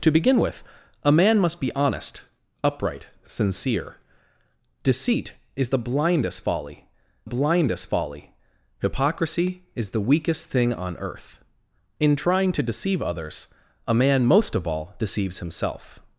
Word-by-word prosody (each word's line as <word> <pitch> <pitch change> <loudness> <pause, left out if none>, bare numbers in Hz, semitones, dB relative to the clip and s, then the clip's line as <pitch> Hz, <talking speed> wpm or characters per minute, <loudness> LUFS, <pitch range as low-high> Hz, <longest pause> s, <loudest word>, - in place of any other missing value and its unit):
To 160 - +5
begin 245 - +4
with, - - -2 0.4
a 145 - +5
man 200 +8 +5
must 175 -2 +1
be 130 -3 -2
honest, 140 0 -1 0.4
upright, - - -2
sincere. 100 +1 -1 0.9
Deceit - - +3 0.2
is 135 -3 +1
the 135 - +1
blindest 145 +5 0
folly 75 0 -5 0.4
blindest 150 +3 0
folly. 70 0 -5 0.5
Hypocrisy 170 +6 0
is 115 -5 -3
the 110 - -1
weakest 150 +8 +2
thing 120 -2 +1
on 90 -5 -6
earth. - - -11 0.6
In 150 -1 +4
trying 185 +5 +1
to 145 - 0
deceive 180 - 0
others, 80 -3 -4 0.4
a 115 - +2
man 130 +1 +4
most 200 - +5
of 90 - -2
all 80 +4 -5
deceives 100 -4 +2
himself. 85 -2 -4
135 Hz, 135 wpm, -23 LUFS, 105-165 Hz, 0.9 s, To